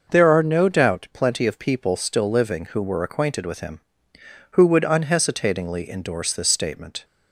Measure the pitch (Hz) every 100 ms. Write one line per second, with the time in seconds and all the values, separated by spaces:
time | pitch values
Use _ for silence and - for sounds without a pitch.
0 | _ 175 165 156 156 160 190 185 127 90
1 | - - 127 117 117 - - 131 92 90
2 | - 113 104 117 110 85 85 110 98 90
3 | 90 - 147 123 90 80 80 80 _ _
4 | _ _ - - _ - 180 165 156 160
5 | 151 170 - - 107 92 87 87 82 95
6 | 90 85 85 - 85 - 82 - 80 -
7 | _ _ _